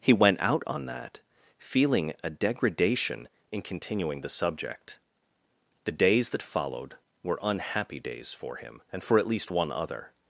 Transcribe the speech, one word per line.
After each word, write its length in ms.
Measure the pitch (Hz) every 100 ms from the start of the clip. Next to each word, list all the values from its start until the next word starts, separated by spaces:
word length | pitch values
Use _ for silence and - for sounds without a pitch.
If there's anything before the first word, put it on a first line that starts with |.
He 120 | -
went 260 | 107 104 95
out 240 | 95 143 -
on 200 | 143 131
that, 340 | 123 117 - _ _ _ _
feeling 560 | - 127 139 117 78 -
a 60 | 85
degradation 960 | 78 104 120 117 85 90 123 - - - _ _
in 80 | 107
continuing 600 | - 90 - 107 82 71
the 80 | 71
subject. 680 | - 87 78 60 - - - _ _ _ _ _ _ _ _ -
The 60 |
days 380 | 78 95 113 120
that 120 | -
followed 520 | - - 69 62 67 - _ _
were 160 | 90 85
unhappy 560 | 104 101 - 107 104 69
days 340 | 64 60 60
for 240 | - 64 62
him, 240 | 58 58 _
and 100 | 92
for 160 | - 110
at 80 | 104
least 240 | 110 -
one 240 | 87 78
other. 400 | 65 80 58 - _